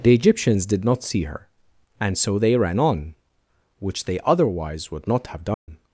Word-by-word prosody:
The 120 Hz, +1 st, +9 dB
Egyptians 120 Hz, -, +4 dB
did 100 Hz, -1 st, -1 dB
not 125 Hz, +1 st, +1 dB
see 110 Hz, -6 st, -1 dB
her, 75 Hz, -, -12 dB, 0.5 s
and 100 Hz, -3 st, -1 dB
so 100 Hz, -1 st, +2 dB
they 115 Hz, +3 st, +4 dB
ran 105 Hz, -8 st, +1 dB
on, 75 Hz, +1 st, +1 dB, 0.7 s
which 95 Hz, -1 st, -4 dB
they 90 Hz, 0 st, -3 dB
otherwise 85 Hz, -, +1 dB
would 75 Hz, -1 st, -10 dB
not 125 Hz, +2 st, 0 dB
have 80 Hz, +1 st, -13 dB
done. 85 Hz, -6 st, -7 dB
100 Hz, 180 wpm, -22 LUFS, 85-120 Hz, 0.7 s, The